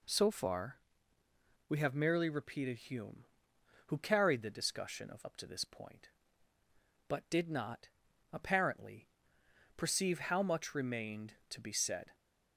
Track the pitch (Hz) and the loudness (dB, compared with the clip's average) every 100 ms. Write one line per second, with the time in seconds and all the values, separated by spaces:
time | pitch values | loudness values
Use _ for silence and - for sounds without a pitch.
0 | - - 208 - 95 90 107 - _ _ | -2 4 4 4 -2 -2 -4 -12 _ _
1 | _ _ _ _ _ _ _ 151 147 139 | _ _ _ _ _ _ _ 0 0 2
2 | 151 170 165 147 - 147 131 120 - 123 | 2 4 2 -2 -6 -4 -4 -4 -6 -8
3 | 104 - - _ _ _ _ - - 147 | -6 -12 -20 _ _ _ _ -20 -6 -4
4 | - 208 196 127 107 - - - 98 - | 2 6 6 4 0 -2 -4 -2 -8 -8
5 | 110 - - - - 90 - - - - | -10 -12 -12 -12 -12 -8 -8 -10 -16 -16
6 | - _ _ _ _ _ _ _ _ _ | -20 _ _ _ _ _ _ _ _ _
7 | _ 147 _ 170 170 147 107 117 - _ | _ -4 _ 0 2 -2 -2 -6 -14 _
8 | _ _ _ 160 - 190 170 - 104 107 | _ _ _ -10 2 4 4 0 -10 -16
9 | - _ _ _ _ _ - - 160 - | -20 _ _ _ _ _ -20 -4 0 2
10 | 190 170 - 180 196 156 - 147 127 120 | 2 2 0 0 2 0 0 -2 0 -2
11 | 107 107 107 - _ - 113 - - 90 | -4 -6 -10 -14 _ -10 -4 -2 0 -2
12 | - _ _ _ _ | -6 _ _ _ _